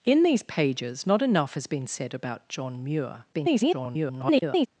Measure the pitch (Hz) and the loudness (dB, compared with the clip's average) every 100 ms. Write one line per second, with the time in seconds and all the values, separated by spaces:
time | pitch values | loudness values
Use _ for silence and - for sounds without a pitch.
0 | - 294 349 254 - - 143 127 120 127 | 4 4 6 4 0 0 0 0 -8 -6
1 | 185 208 269 185 139 156 - 143 127 - | 0 2 4 2 2 -6 -4 -6 -6 -8
2 | 127 131 127 117 _ - 131 127 131 156 | -8 -6 -8 -10 _ -8 -8 -8 -4 -4
3 | 135 120 - 165 151 262 269 226 127 123 | -4 -10 -8 -2 0 2 2 0 -2 -2
4 | 147 131 131 285 156 359 254 _ | -4 -2 2 2 2 0 0 _